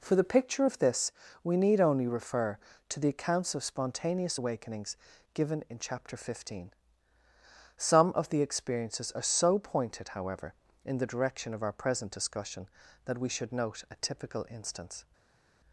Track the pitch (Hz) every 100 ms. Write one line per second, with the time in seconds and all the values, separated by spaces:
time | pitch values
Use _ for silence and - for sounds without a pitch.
0 | - 185 185 254 262 - 269 - 131 120
1 | - _ - - 175 175 196 208 170 135
2 | 123 117 - 123 110 101 - - _ 151
3 | 147 - - 175 180 143 - - 131 -
4 | 165 180 180 - 123 113 - 107 101 -
5 | - - _ - 151 156 - 117 - 123
6 | - 117 - 113 - 104 90 _ _ _
7 | _ _ _ _ - - - _ - 160
8 | 175 - 156 151 143 - - 120 113 -
9 | 117 - - - 170 202 - 147 117 -
10 | 98 101 92 95 78 _ _ _ - 131
11 | 123 120 131 - 120 110 107 - 131 123
12 | 104 98 - 110 101 - 95 _ - -
13 | - 123 127 - 117 123 113 - - -
14 | - 139 - 113 - 117 101 - 87 -
15 | - _ _ _ _ _ _